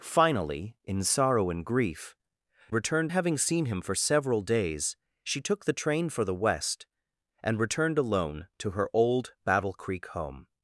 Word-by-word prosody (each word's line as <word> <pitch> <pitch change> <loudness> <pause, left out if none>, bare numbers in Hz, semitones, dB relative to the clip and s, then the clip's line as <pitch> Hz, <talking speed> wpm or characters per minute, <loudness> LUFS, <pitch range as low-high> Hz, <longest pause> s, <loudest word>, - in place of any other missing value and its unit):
Finally, 115 - +2
in 95 -1 -3
sorrow 115 -3 +4
and 85 0 -5
grief, 115 - -2 0.6
returned 155 +9 +1
having 175 -5 +1
seen 165 +2 +2
him 100 -7 -3
for 100 - -4
several 130 0 +3
days, 95 -9 0 0.3
she 140 - -1
took 205 +7 -2
the 155 - +2
train 155 +4 0
for - - -1
the 95 - -2
West 90 - 0 0.6
and 110 0 0
returned 155 +8 +1
alone 95 - -1
to 105 - -4
her 100 +1 -1
old 120 +2 +3
Battle 100 -1 +2
Creek 95 -1 -8
home. 70 -6 -9
115 Hz, 160 wpm, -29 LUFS, 95-150 Hz, 0.6 s, sorrow